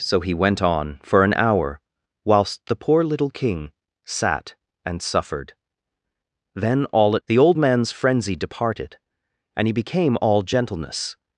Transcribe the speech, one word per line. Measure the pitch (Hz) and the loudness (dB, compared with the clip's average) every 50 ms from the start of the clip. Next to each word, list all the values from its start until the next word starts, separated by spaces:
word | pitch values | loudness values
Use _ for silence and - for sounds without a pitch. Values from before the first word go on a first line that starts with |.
So | - - 101 92 | -2 0 -2 -2
he | 82 95 87 | 0 -2 0
went | 82 92 101 101 95 98 | 2 2 2 2 2 2
on, | 87 85 78 76 73 73 - - | 0 0 0 -4 -6 -10 -14 -4
for | - - 98 95 | 2 4 4 4
an | 101 - | 4 2
hour, | - 110 117 107 92 78 69 71 - _ _ _ _ _ _ _ _ _ | 2 2 2 2 0 0 -2 -6 -10 _ _ _ _ _ _ _ _ _
whilst | 107 104 101 101 - - - _ | 2 4 4 4 0 -6 -14 _
the | - 117 | -6 -6
poor | - - - 151 165 165 | -4 0 2 2 2 2
little | 156 151 143 147 139 | 0 -2 -2 -4 -4
King | - - 131 117 92 80 76 73 _ _ _ _ _ _ _ | -4 -4 -4 -4 -2 -4 -8 -12 _ _ _ _ _ _ _
sat | - - - 117 98 80 67 _ - - _ _ _ _ _ _ | -12 -6 -2 -2 -2 -2 -2 _ -14 -20 _ _ _ _ _ _
and | 87 87 85 | -6 -6 -6
suffered. | - - - 90 80 - 78 71 67 - - _ _ _ _ _ _ _ _ _ _ _ _ _ _ _ _ _ _ _ _ | -8 -4 -4 -4 -4 -4 -10 -10 -10 -14 -20 _ _ _ _ _ _ _ _ _ _ _ _ _ _ _ _ _ _ _ _
Then | 95 101 113 127 139 143 - | -4 -2 0 0 0 -2 0
all | - 110 107 104 107 | 2 4 4 4 2
at | - _ | 0 _
the | - 113 117 | 2 4 6
old | 143 170 180 | 6 6 4
man's | 156 151 131 127 120 117 - | 4 2 2 2 2 0 -2
frenzy | - - - 131 131 123 101 101 95 | -4 -2 0 0 0 0 -2 -4 -4
departed, | 80 92 - - - 117 117 104 - - - - _ _ _ _ _ _ _ _ _ _ _ _ | -6 -6 -10 -6 -4 -4 -4 -4 -6 -10 -12 -14 _ _ _ _ _ _ _ _ _ _ _ _
and | - 110 | -2 -2
he | 110 107 | 0 0
became | 117 113 - - 185 175 147 117 - | -2 -4 -2 -2 0 0 0 0 0
all | 107 110 104 104 | 2 2 2 2
gentleness. | 98 - - 127 123 110 101 82 76 - - - - - - _ _ _ _ | 0 0 -2 -2 -2 -2 -6 -8 -8 -8 -10 -10 -10 -12 -14 _ _ _ _